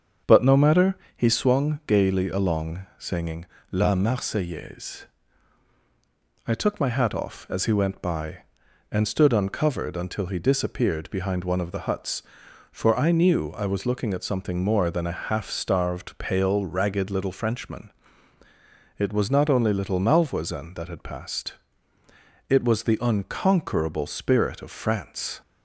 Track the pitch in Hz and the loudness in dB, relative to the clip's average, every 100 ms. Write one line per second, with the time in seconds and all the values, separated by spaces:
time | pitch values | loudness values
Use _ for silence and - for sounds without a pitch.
0 | _ _ - 113 131 135 147 165 190 - | _ _ 6 8 8 6 6 6 4 0
1 | - _ 117 - 127 131 147 151 - 104 | -14 _ 0 2 2 2 0 -4 2 4
2 | 95 95 92 98 95 80 80 87 92 _ | 4 2 0 0 0 0 -2 -8 -12 _
3 | - 90 82 82 85 - _ 92 104 92 | -6 -4 -4 -6 -12 -20 _ 0 2 2
4 | 104 127 - 107 87 82 - - - - | 0 -2 -4 -4 -4 -6 -10 -14 -14 -14
5 | - _ _ _ _ _ _ _ _ _ | -20 _ _ _ _ _ _ _ _ _
6 | _ _ _ _ - 117 208 - 131 117 | _ _ _ _ -6 0 -2 0 -2 0
7 | 117 87 - - - 95 113 104 98 - | 0 -2 -6 -12 -6 -4 0 2 2 -2
8 | 90 80 78 90 _ _ _ _ _ 107 | -4 -4 -6 -10 _ _ _ _ _ -2
9 | 107 - 151 113 95 - 151 110 69 82 | 0 4 4 4 0 0 -2 0 -6 -4
10 | 90 - 90 92 101 139 - - 113 80 | -6 -4 -4 0 0 0 -2 0 0 0
11 | 80 98 95 92 90 90 85 82 - 92 | -4 -6 -2 -2 0 -2 -2 -6 -4 -6
12 | - - - - - - - - 113 117 | -6 -10 -12 -20 -20 -20 -20 0 2 2
13 | 151 165 180 131 76 - 104 98 120 127 | 2 4 4 2 -2 -4 -2 -2 -2 -2
14 | 113 92 - 95 - 90 95 110 87 87 | -2 -4 -4 -4 -2 -2 2 2 2 0
15 | 85 82 - 110 - - - 95 90 90 | -4 -6 -4 -4 -4 -8 0 0 0 -4
16 | - - - 95 95 101 92 87 101 101 | -10 -12 -2 0 2 0 -2 -2 0 -2
17 | 95 95 92 - 110 123 - - - _ | -2 -2 -4 -4 -4 -4 -8 -12 -14 _
18 | _ _ _ _ - _ _ _ _ _ | _ _ _ _ -20 _ _ _ _ _
19 | 101 104 104 139 151 131 113 101 98 92 | -2 0 2 2 2 2 2 0 0 0
20 | 104 160 160 90 90 80 78 92 85 85 | 4 2 2 -4 -4 -8 -8 -10 -10 -10
21 | - 69 85 - - - _ _ _ _ | -10 -10 -10 -10 -12 -16 _ _ _ _
22 | _ - _ _ _ 135 120 110 - 110 | _ -20 _ _ _ 2 4 2 2 2
23 | 120 107 98 - 185 190 - 92 80 78 | 2 0 -2 -2 2 2 2 -2 0 -2
24 | 76 - - 127 71 - 64 - - 110 | -6 -6 2 2 2 -4 -14 -6 -2 -2
25 | - - - - _ _ | -4 -12 -10 -12 _ _